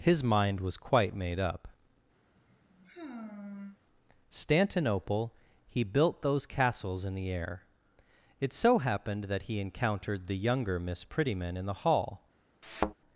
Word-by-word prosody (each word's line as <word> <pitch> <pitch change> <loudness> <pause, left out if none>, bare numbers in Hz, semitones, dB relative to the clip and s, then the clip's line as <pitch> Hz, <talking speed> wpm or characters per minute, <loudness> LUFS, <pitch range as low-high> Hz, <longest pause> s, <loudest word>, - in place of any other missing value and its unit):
His 170 -4 +5
mind 100 -4 +3
was 95 -1 -3
quite - - +3
made 90 -2 -4
up. 90 -2 -2 2.6
Stantinople 115 - +2 0.4
he 120 - 0
built 145 - +2
those 140 -1 +1
castles 100 -8 0
in 95 - -4
the 95 -1 -4
air. 85 +1 -6 0.7
It 135 -2 -1
so 235 - +6
happened 100 0 -2
that 100 -1 -3
he 105 0 -4
encountered 100 -1 -3
the 95 0 -3
younger 115 -3 +1
Miss 90 0 -4
Prettyman 90 - -2
in 90 +1 -6
the 100 -3 -6
hall. - - +2
100 Hz, 125 wpm, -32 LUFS, 95-125 Hz, 2.6 s, so